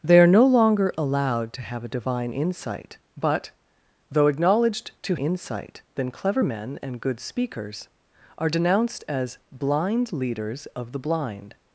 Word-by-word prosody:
They 175 +2 +9
are 175 - +10
no 210 +9 +9
longer 220 -6 +5
allowed 135 -6 -1
to - - -8
have 120 -1 -8
a 120 - -8
divine 120 0 -3
insight, 145 - -5 0.2
but, - - -1 0.6
though 150 0 +4
acknowledged 195 +10 +3
to 185 - 0
insight 170 +7 -5
been 130 -2 -3
clever 195 - 0
men 115 - -3
and 125 -3 -8
good 130 -3 -2
speakers, 115 - -6 0.5
are 160 - 0
denounced 180 +8 +1
as 130 -4 -4
'blind 165 - -1
leaders 125 -2 -4
of 125 0 -10
the 140 - -4
blind.' 130 -10 -4
140 Hz, 150 wpm, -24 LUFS, 125-180 Hz, 0.6 s, are